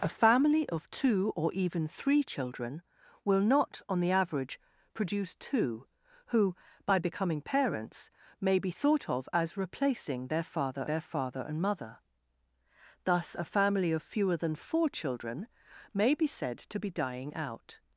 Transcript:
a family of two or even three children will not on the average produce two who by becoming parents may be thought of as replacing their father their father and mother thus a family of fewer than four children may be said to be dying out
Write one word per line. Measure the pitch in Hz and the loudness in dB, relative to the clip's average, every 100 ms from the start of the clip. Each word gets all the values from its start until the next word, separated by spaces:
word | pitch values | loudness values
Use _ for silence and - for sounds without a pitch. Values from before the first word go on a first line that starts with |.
a | - | -4
family | - 220 247 294 311 - | 4 6 6 6 4 0
of | 165 - | -4 -6
two | - 262 202 202 | 0 2 2 0
or | 180 165 | 0 -2
even | 190 180 170 156 | 0 0 0 -2
three | - - 294 | -2 2 2
children | - - 127 123 120 151 _ _ - - | 0 -4 -6 -4 -6 -6 _ _ -20 -6
will | 202 190 | 0 2
not | 208 285 - - - | 4 2 2 -6 -4
on | 180 | 0
the | 175 | 2
average | 185 185 143 131 - _ _ _ | 2 2 -2 -4 -8 _ _ _
produce | - 190 202 190 | -4 -2 -2 -4
two | - - 262 139 113 - _ _ - _ | -8 -4 0 0 -2 -10 _ _ -20 _
who | 233 196 180 - _ - | 2 2 0 -18 _ 0
by | 185 | 0
becoming | 170 - 180 151 | 0 -2 -2 -2
parents | - 277 254 120 113 - - _ - _ | 0 0 0 -2 -6 -10 -14 _ -20 _
may | 190 190 | 2 2
be | 180 | 0
thought | - 285 302 - | 0 2 2 0
of | 131 - | -4 0
as | 175 165 - | 0 0 -4
replacing | 185 - 277 247 - 127 127 | -6 0 0 0 -4 -4 -2
their | 156 | -4
father | 170 170 135 135 120 | -2 -2 -2 -2 -2
their | 156 | -4
father | - 156 131 127 123 | -2 -4 -4 -4 -6
and | 151 | -2
mother | 190 202 110 117 _ _ _ _ _ _ _ _ - _ - | -2 -2 -6 -14 _ _ _ _ _ _ _ _ -20 _ 2
thus | 175 - | 2 2
a | - | -6
family | 170 208 202 202 180 | -2 2 2 2 2
of | 160 | 0
fewer | - 214 196 170 | -2 0 2 2
than | 160 156 | 0 -4
four | - 330 320 | -2 0 0
children | - 147 123 117 127 220 _ _ - - | 0 -4 -4 -4 -6 -8 _ _ -20 -8
may | 196 220 | 0 2
be | 302 302 | 2 0
said | - 131 120 | -2 -4 -6
to | - 196 | -8 -6
be | 202 | -4
dying | - 131 123 135 | -4 -4 -4 -6
out | 165 139 117 - - _ | -6 -6 -8 -14 -20 _